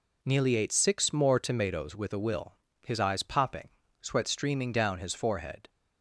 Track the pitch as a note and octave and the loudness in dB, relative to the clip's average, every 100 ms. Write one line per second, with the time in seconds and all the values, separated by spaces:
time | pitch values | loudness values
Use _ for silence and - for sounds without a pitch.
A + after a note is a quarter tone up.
0 | _ _ C3+ C3+ C3 A#2 G#2 - - G3+ | _ _ 0 2 4 2 2 2 2 2
1 | - D3+ C#3 B2+ - A#2+ G2+ E2+ C#2+ G2 | 0 2 4 4 2 0 0 -2 -6 -6
2 | G2+ G2+ A2 F#2+ - _ _ _ - A2+ | -4 -2 -2 -2 -6 _ _ _ -6 0
3 | G2 G2 - D3 C3 - - _ _ _ | 0 0 -2 0 0 -4 -12 _ _ _
4 | - B2 G#2+ - C#3+ C#3+ B2 A#2 G#2+ F#2 | -2 0 0 -2 -2 -2 0 2 0 0
5 | F2+ - A#2 F#2+ D#2+ - - _ _ _ | -6 -2 -2 -2 -6 -12 -16 _ _ _